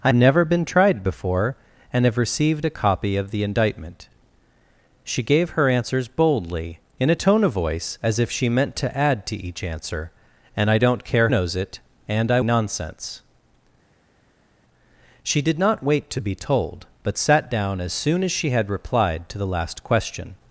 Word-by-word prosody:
"I 135 - +5
never 135 +8 +6
been 175 +1 +1
tried 180 - +4
before, 95 +5 -2 0.4
and 125 0 +3
have 120 -2 +2
received 150 +7 +1
a 160 - +1
copy 100 -4 0
of 100 0 -4
the 105 -1 -2
indictment." 100 -5 -2 1.0
She - - -2
gave 155 +8 +2
her 140 -4 +3
answers 125 0 0
boldly, 90 - -1 0.2
in 130 - +2
a 170 - +5
tone 205 +4 +4
of 195 - +3
voice 80 -2 -4
as 115 -1 0
if 120 -1 0
she 125 - 0
meant 130 +4 0
to 135 -1 -3
add 140 -8 +1
to 110 - -4
each 90 -3 -10
answer, 80 -1 -7 0.4
"And 105 +1 +2
I 110 - +5
don't 125 +1 +2
care 115 -2 +3
knows 90 -4 0
it, 95 +1 -5 0.3
and 110 +3 0
I 125 - +5
nonsense." 115 -2 -2 2.0
She 150 - +2
did 160 +2 0
not 200 -4 +2
wait 145 0 +1
to 130 - -4
be 100 -2 -4
told, 85 - -3 0.2
but - - -3
sat 150 +1 +4
down 100 -5 -2
as 90 0 -5
soon 170 +5 0
as 185 - 0
she 155 - 0
had 110 -5 +1
replied 95 -5 -1
to 100 - -10
the 100 -1 -3
last 85 -3 -5
question. - - -2
115 Hz, 180 wpm, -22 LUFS, 95-145 Hz, 2.0 s, never